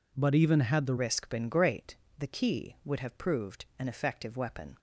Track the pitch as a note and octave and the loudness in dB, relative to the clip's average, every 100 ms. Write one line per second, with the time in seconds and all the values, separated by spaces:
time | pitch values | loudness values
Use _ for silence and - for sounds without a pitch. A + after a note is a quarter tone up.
0 | _ C3 C#3 D3 D#3+ D#3 A2+ D#3 C3+ B2 | _ 0 4 6 6 6 4 2 0 -2
1 | A#2+ - - A#2 A#2 D#3 F3 G#2+ - - | 0 -2 -4 -4 0 2 2 0 -12 -20
2 | _ - C#3+ - B3 C#3 - - - C#3 | _ -10 -10 -2 -2 -2 -6 -14 -6 -4
3 | B2 _ F#3 C#3 G2 - - - C3 - | -6 _ -2 -2 -2 -10 -20 -8 -8 -4
4 | C#3+ - A2+ B2 A#2 - D2 - | -4 -4 -10 -6 -6 -8 -14 -14